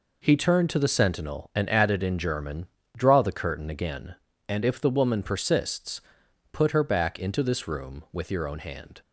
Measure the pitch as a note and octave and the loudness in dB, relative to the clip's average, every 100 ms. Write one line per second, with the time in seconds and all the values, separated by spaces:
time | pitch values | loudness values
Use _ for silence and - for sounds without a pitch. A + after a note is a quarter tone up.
0 | _ _ - D3 - F3+ E3+ D3+ C#3 - | _ _ 4 4 6 4 2 0 0 4
1 | G2+ F2 D2+ D2 - G#2 G2+ A2 G#2+ G2 | 2 2 -6 -8 -6 -4 0 2 4 2
2 | F#2 F2+ E2+ D2+ D2 D2+ F2+ _ _ - | 0 -2 -2 -4 -6 -8 -10 _ _ 0
3 | B2+ C#3 G#2 - F2+ D#2 D#2 D2+ F2 C#2 | 6 6 4 -2 -4 -4 -6 -4 -6 -6
4 | A#1+ - _ _ - G#2 A#2+ - C#3+ C3 | -12 -18 _ _ -6 -2 -2 0 0 2
5 | B2+ A2 - G2 - D#3 - - - - | 2 0 -2 -4 0 0 0 -10 -10 -14
6 | _ _ _ _ _ - D#3 D3+ C#3+ F#2 | _ _ _ _ _ 0 2 2 2 0
7 | E2 - F#2 G2+ B2+ B2 - D2 C2+ C2+ | 0 -2 -4 0 0 -2 -4 -6 -8 -14
8 | - F2 E2+ F#2 D#2 D2 - C#2 E2 - | -10 -8 -4 -4 -4 -6 -10 -12 -14 -20
9 | _ | _